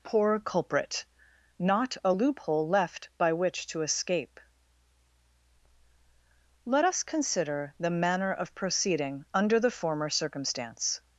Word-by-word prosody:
Poor 215 -1 +3
culprit, 215 - -1 0.5
not 200 +8 +2
a 190 - +5
loophole 185 - +1
left 190 -3 +1
by 170 -2 +3
which 180 +1 -1
to 160 - -5
escape! 155 -1 -1 2.3
Let 275 +6 +3
us 365 +1 +3
consider 155 - -1
the 170 0 -1
manner 180 +3 +1
of 180 -2 -6
proceeding 155 -7 0
under 210 +4 +4
the 250 0 +4
former 155 -6 -3
circumstance. 140 -6 -1
180 Hz, 115 wpm, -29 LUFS, 155-210 Hz, 2.3 s, a